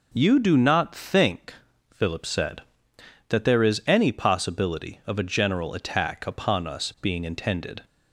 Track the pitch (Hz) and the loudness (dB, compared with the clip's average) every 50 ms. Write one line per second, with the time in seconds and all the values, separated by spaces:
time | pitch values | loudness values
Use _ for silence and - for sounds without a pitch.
0 | _ _ - 117 139 196 262 285 226 196 160 131 120 - - 113 143 - - - | _ _ -2 2 4 4 4 4 4 4 4 6 6 4 4 2 0 -2 -10 -18
1 | - - - 196 170 104 85 - _ - - - _ _ _ _ _ _ _ _ | -10 0 2 4 4 4 0 -6 _ -20 -20 -20 _ _ _ _ _ _ _ _
2 | 110 90 80 82 - - - - 80 73 - - - _ _ _ _ _ _ - | -2 -2 -2 -4 -8 -6 -4 -2 -4 -4 -6 -12 -20 _ _ _ _ _ _ -20
3 | - - - _ _ _ - 110 - 131 123 117 113 110 107 - - - 180 226 | -20 -20 -20 _ _ _ -2 0 2 4 4 6 4 4 2 2 2 2 2 4
4 | 233 139 - - - 107 92 90 - - 85 - 98 90 82 78 - - - - | 4 2 0 0 0 0 2 2 -2 -6 -4 -2 -2 -2 -2 -6 -8 -12 -14 -14
5 | _ - 104 104 95 87 - - 104 101 95 87 82 82 - 85 - - - 98 | _ -6 -4 -4 -4 -2 -2 0 0 0 0 -4 -4 -6 -8 -8 -10 -4 -2 -2
6 | 87 80 82 - - - - - - 117 104 92 85 80 69 71 - - - _ | -2 -2 -6 -8 -10 -10 -10 -4 -2 0 0 0 -2 -6 -8 -8 -10 -10 -10 _
7 | - 101 90 85 85 82 82 - - - 95 87 82 - - - - _ _ _ | -4 -4 -4 -4 -4 -6 -8 -6 -4 -4 -4 -4 -6 -10 -14 -14 -18 _ _ _
8 | _ _ | _ _